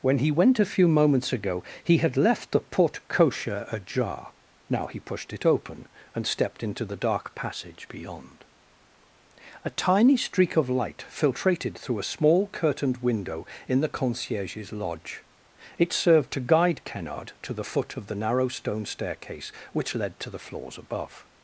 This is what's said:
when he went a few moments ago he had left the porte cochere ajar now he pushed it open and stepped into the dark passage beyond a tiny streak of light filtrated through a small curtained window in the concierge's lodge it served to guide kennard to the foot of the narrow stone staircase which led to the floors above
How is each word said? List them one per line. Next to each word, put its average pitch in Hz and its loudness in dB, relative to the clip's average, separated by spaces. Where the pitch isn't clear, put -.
when 139 4
he 151 2
went 202 4
a 208 6
few 185 4
moments 151 4
ago 98 -2
he 170 6
had 139 2
left 196 2
the 202 4
porte - 0
cochere 113 2
ajar 104 -4
now 98 -2
he - -10
pushed - -10
it - -8
open 131 0
and 113 -2
stepped - -2
into 107 -4
the 101 -8
dark 104 -2
passage - -10
beyond 82 -14
a 156 -4
tiny 226 4
streak - 2
of 131 2
light 120 -2
filtrated 147 0
through 113 -4
a - -6
small 170 4
curtained 139 0
window 101 -2
in 135 2
the 147 -2
concierge's 107 -4
lodge 87 -6
it 175 2
served 160 4
to - -4
guide 165 4
kennard 80 -8
to 120 -8
the 104 -6
foot - -4
of 104 -10
the 104 -6
narrow 120 0
stone 107 -6
staircase - -8
which - -4
led 104 -4
to 113 -10
the 95 -10
floors 67 -12
above - -10